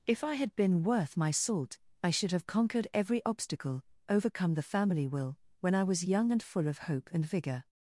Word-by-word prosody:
If 230 +4 +2
I 300 0 -1
had 275 -7 -2
been 190 -5 +4
worth 205 - +1
my 155 -2 +2
salt 155 - 0 0.3
I 180 - +3
should 185 +3 +2
have 180 -3 -1
conquered 225 +1 +1
every 220 +3 +1
obstacle, 140 -11 -3 0.2
overcome 205 -5 +2
the 155 - -1
family 180 -4 +1
will, 135 0 -4 0.2
when 180 0 +2
I 190 0 +4
was 185 -2 +1
young 210 +5 +3
and 230 -2 +2
full 170 -8 -2
of 150 +4 -5
hope 135 -4 -3
and 165 -3 0
vigor. 145 -7 -4
185 Hz, 205 wpm, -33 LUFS, 155-215 Hz, 0.3 s, been